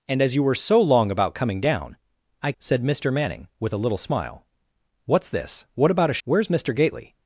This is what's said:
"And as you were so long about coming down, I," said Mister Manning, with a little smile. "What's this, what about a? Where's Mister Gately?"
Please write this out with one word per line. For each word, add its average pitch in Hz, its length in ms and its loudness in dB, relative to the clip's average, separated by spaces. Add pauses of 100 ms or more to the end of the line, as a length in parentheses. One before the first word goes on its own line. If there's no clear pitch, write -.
"And 131 140 0
as 135 140 2
you 143 60 2
were 135 140 2
so 220 260 4
long 123 300 4
about 95 240 0
coming 101 260 -2
down, 113 360 -2 (440)
I," 143 160 -4
said 127 260 0
Mister 139 280 0
Manning, 131 380 -4 (100)
with 110 120 -4
a 104 100 -4
little 110 180 0
smile. 87 480 -6 (580)
"What's 170 240 0
this, - 460 -6
what 147 160 4
about 170 200 2
a? 120 140 -4
Where's 190 260 0
Mister 151 240 -2
Gately?" 135 400 -2 (120)